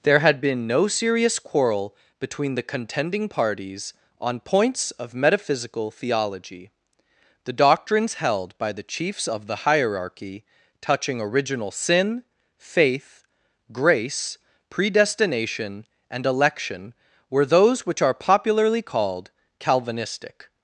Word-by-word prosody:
There 145 0 +7
had 150 -4 +4
been 130 -5 -1
no 120 - +3
serious 230 +2 +2
quarrel 100 -8 -1 0.2
between 135 0 -5
the 125 - -3
contending 165 - -4
parties 100 - -4 0.3
on 120 0 -4
points 215 - +1
of 120 0 -12
metaphysical 130 - 0
theology. 100 -5 -5 0.7
The 125 - -7
doctrines 215 - +3
held 95 -1 -3
by 110 -1 -3
the 105 0 -12
chiefs 200 +5 -4
of 105 -2 -6
the - - -6
hierarchy 100 -7 -1 0.4
touching 130 -5 -1
original 125 -1 -2
sin, 200 +8 +1 0.3
faith, 135 +2 0 0.5
grace, - - +1 0.3
predestination, 180 - +1 0.2
and 125 +2 -7
election, 130 -6 0 0.4
were 140 +2 +3
those 200 - +5
which 170 - -3
are 130 - +4
popularly 220 +3 +3
called 95 - -3 0.3
Calvinistic. 120 -3 -3
130 Hz, 115 wpm, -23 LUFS, -, 0.7 s, There